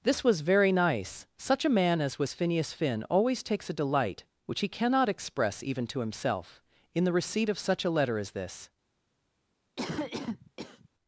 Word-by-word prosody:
This 265 +3 +2
was 230 - +4
very 190 +4 +6
nice. 170 - +1
Such 270 0 +1
a 320 - +3
man 175 - +4
as 135 -4 -2
was 140 -3 -1
Phineas 170 -3 -1
Finn 125 -9 -2
always 225 - +2
takes 210 -4 -3
a - - -2
delight 140 -4 -1 0.2
which - - -3
he 205 - +1
cannot 250 +6 +2
express 105 - -2
even 130 -2 -3
to 120 - -5
himself 110 -3 -4 0.4
in 170 - +2
the 180 -1 +2
receipt 215 +5 +1
of 205 - -1
such 190 -1 0
a 175 - +2
letter 135 -8 +1
as 100 -1 -6
this. 95 -3 -9
175 Hz, 170 wpm, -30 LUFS, 135-205 Hz, 0.4 s, very